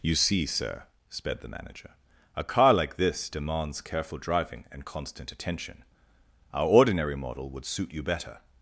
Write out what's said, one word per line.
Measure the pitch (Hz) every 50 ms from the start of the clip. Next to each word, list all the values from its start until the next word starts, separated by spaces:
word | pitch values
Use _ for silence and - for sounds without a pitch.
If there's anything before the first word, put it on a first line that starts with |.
"You | - 80 78
see, | 73 - - 101 92 78
sir," | 65 - - 62 52 50 - - _ _ _ _ _
sped | - - _ - 64 -
the | -
manager, | 58 - - - - - - - - - _ _ _ _ _ _ _ _
"a | 82 80
car | - - 120 127 135 117
like | 90 78 69 -
this | - 90 90 - - - -
demands | - 78 73 76 80 80 78 73 69 -
careful | - - 85 80 78 - 80
driving | 71 - 80 85 87 80 - - 58 - -
and | - 71 71
constant | - - 78 71 - - - 67 -
attention. | - - - 87 85 82 - - - - - _ _ _ _ _ _ _ _ _ _ _ _ _ -
Our | 69 76
ordinary | 82 98 120 131 120 98 85 76 73 71
model | 69 65 62 60 64 67 67
would | 67 67 65
suit | - - - 92 -
you | 78 78 69
better." | 85 87 82 - - 57 - _ _ _ _